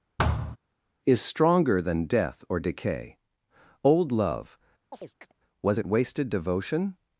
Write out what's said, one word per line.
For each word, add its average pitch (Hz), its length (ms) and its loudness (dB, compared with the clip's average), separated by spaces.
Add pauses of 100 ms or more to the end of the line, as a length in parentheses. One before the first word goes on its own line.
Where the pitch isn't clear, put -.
(1040)
Is 127 140 4
stronger 156 640 2
than 82 240 0
death 87 420 -2
or 90 100 -2
decay. 80 600 -6 (640)
Old 156 300 4
love, 87 440 -2 (1080)
was 104 180 0
it 107 100 -2
wasted 123 420 0
devotion? 101 720 -2 (220)